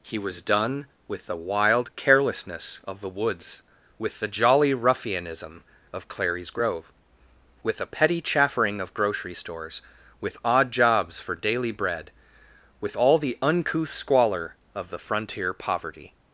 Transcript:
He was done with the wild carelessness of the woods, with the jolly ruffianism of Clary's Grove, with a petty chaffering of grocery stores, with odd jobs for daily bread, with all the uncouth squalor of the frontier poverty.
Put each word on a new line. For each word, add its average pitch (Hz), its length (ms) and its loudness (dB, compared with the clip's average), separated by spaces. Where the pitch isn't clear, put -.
He - 160 -8
was 98 240 -6
done 123 460 0
with 98 200 -8
the 90 80 -4
wild 104 600 2
carelessness 131 880 2
of 98 160 -10
the 101 80 -6
woods, 98 540 -4
with 110 220 -6
the 107 80 -4
jolly 123 460 4
ruffianism 87 880 -2
of 92 140 -10
Clary's 87 420 -4
Grove, 104 420 -4
with 110 160 0
a 101 60 -2
petty 170 360 0
chaffering 117 600 2
of 92 120 -8
grocery 104 420 -2
stores, 82 480 -10
with - 220 -4
odd 127 280 2
jobs 113 480 4
for - 160 -6
daily 117 360 -2
bread, 87 400 -4
with - 160 -6
all 131 220 6
the 147 240 -2
uncouth 160 480 0
squalor 104 680 2
of 87 160 -6
the 87 100 -8
frontier 104 540 -4
poverty. 82 600 -6